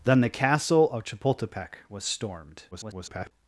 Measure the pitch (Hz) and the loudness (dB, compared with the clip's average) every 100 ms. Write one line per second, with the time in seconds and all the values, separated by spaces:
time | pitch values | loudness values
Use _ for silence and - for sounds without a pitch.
0 | - 131 120 - 131 151 - 165 156 120 | 6 4 4 0 2 2 4 4 4 2
1 | - 107 135 127 110 98 90 - _ 101 | -8 -2 -2 0 -4 -8 -12 -16 _ -10
2 | - - 110 87 76 80 - 90 110 92 | -8 -6 -8 -10 -16 -20 -18 -14 -12 -12
3 | 87 - 90 _ | -12 -12 -12 _